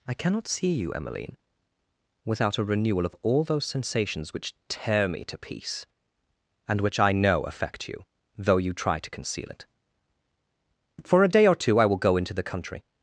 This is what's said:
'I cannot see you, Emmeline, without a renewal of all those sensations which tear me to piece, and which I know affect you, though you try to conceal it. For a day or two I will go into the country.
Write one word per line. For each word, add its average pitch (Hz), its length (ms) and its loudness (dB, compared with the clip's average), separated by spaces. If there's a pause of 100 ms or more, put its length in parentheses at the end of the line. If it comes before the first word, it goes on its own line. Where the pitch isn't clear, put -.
'I 127 80 -4
cannot 202 320 -2
see - 240 -2
you, 104 220 -2
Emmeline, - 440 -8 (880)
without 110 320 0
a 113 60 -2
renewal 104 420 0
of 87 180 -4
all 131 200 2
those 151 220 -2
sensations 104 680 -4
which - 200 -8 (140)
tear 107 400 0
me 87 180 -4
to - 120 -12
piece, - 480 -12 (840)
and 104 140 0
which 104 180 0
I 101 120 6
know 98 320 4
affect - 440 -8
you, - 160 -12 (340)
though 98 200 2
you 92 160 -2
try 82 260 -2
to - 100 -12
conceal - 400 -10
it. - 160 -18 (1400)
For 180 200 6
a 196 60 4
day 214 180 6
or 180 80 6
two 110 240 4
I 113 60 8
will 101 120 4
go 92 200 4
into 90 160 -2
the 92 100 -2
country. - 400 -8 (200)